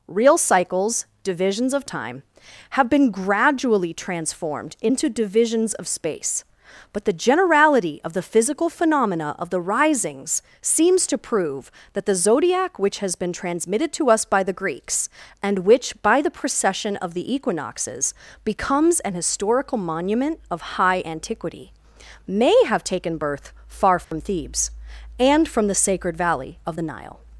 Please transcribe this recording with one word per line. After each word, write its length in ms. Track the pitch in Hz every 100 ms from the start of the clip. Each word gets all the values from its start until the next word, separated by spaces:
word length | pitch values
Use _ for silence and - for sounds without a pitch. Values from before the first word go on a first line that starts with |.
| -
Real 300 | 180 262 330
cycles, 680 | - 185 180 185 208 233 - _
divisions 500 | 196 175 190 196 254
of 120 | 277
time, 380 | 269 156 113 127 _ _ - - -
have 180 | - 247
been 220 | 294 269
gradually 840 | 190 190 202 269 262 262 208 175
transformed 800 | 165 - 170 156 - 165 135 131 -
into 280 | 226 262 302
divisions 640 | 226 214 214 233 226 220
of 120 | - -
space; 560 | - 160 139 - - - _ - - -
but 140 | 202
the 80 | -
generality 880 | 170 220 302 381 302 302 269 175 143
of 100 | 165
the 100 | 180
physical 440 | - 220 226 294 339
phenomena 680 | - 330 302 220 170 151 -
of 140 | 175
the 100 | 185
risings 800 | 175 226 302 277 160 135 156 - _ _
seems 460 | - - 330 359
to 140 | - 254
prove 500 | - 220 165 135 - - -
that 140 | 202 202
the 80 |
zodiac 640 | 190 190 254 349 370 370 -
which 180 | 202 -
has 180 | 196
been 160 | - 180
transmitted 600 | 175 180 175 170 208 311
to 160 | - 277
us 160 | 220
by 160 | - 196
the 120 | 196
Greeks, 540 | 185 190 135 - - - - - -
and 160 | 202 196
which, 340 | 180 254 - -
by 180 | 208 254
the 120 | 311
precession 680 | - 277 - 202 190 214 202
of 160 | 180
the 200 | 175 -
equinoxes, 840 | 262 254 170 117 - - 123 143 - - -
becomes 580 | - 208 - 277 330 339
an 120 | 196
historical 640 | 180 - - 208 247 277 233
monument 640 | 175 160 185 226 285 320 -
of 120 | 170
high 420 | - - 185 185
antiquity, 680 | 165 156 - 226 170 - - _ _ - - -
may 300 | - 196 269 480 339
have 180 | 196
taken 320 | - 185 180 160
birth 340 | 151 143 - - -
far 320 | - 196 180
from 220 | - 160
Thebes, 500 | - 185 123 - - - - - - -
and 300 | 254 302 311
from 180 | - 208
the 80 |
sacred 420 | 190 - 185 180 160
valley 420 | 175 147 131 175
of 140 | - 165
the 60 |
Nile. 440 | 160 113 - - -